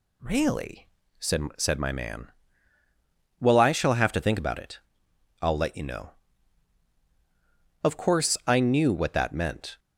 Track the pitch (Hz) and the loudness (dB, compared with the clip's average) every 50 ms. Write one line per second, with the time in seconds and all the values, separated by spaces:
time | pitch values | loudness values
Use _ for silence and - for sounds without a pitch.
0 | _ _ _ _ 127 123 196 269 311 285 - 52 50 - - - _ _ _ _ | _ _ _ _ -6 -2 0 2 2 2 0 -2 -6 -8 -14 -18 _ _ _ _
1 | _ _ _ _ - - 87 76 76 73 - - - - 78 69 69 67 67 65 | _ _ _ _ -4 -2 -2 -2 -2 -6 -4 -4 -2 -2 0 -2 -2 -4 -4 -6
2 | 60 55 53 55 64 - _ _ _ _ _ _ _ _ _ _ _ _ _ _ | -6 -8 -10 -12 -14 -18 _ _ _ _ _ _ _ _ _ _ _ _ _ _
3 | _ _ _ _ _ _ _ _ 120 120 120 117 117 131 135 - - 143 120 117 | _ _ _ _ _ _ _ _ 2 4 6 6 6 4 2 0 0 0 2 2
4 | 117 107 - - - 104 110 - 76 65 58 - - _ - - _ _ _ _ | 0 0 0 0 0 0 -2 0 -2 -4 -6 -6 -10 _ -18 -20 _ _ _ _
5 | _ _ _ _ _ _ _ _ 85 82 80 76 80 76 - - 76 67 62 52 | _ _ _ _ _ _ _ _ 0 0 0 2 0 -2 -4 -8 -8 -8 -8 -10
6 | 50 - _ _ _ _ _ _ _ _ _ _ _ _ _ _ _ _ _ _ | -12 -14 _ _ _ _ _ _ _ _ _ _ _ _ _ _ _ _ _ _
7 | _ _ _ _ _ _ _ _ _ _ _ _ _ _ _ _ - 156 - - | _ _ _ _ _ _ _ _ _ _ _ _ _ _ _ _ -2 -2 -2 0
8 | - 180 175 165 156 - - - _ - 123 127 127 120 127 147 160 139 95 78 | 0 0 2 2 2 -2 -2 -2 _ 2 2 4 4 4 2 4 4 2 2 2
9 | 82 76 - 73 64 - - 78 85 78 57 55 - - - _ _ _ _ | -2 0 0 0 -2 0 -2 -4 -4 -4 -4 -8 -14 -18 -18 _ _ _ _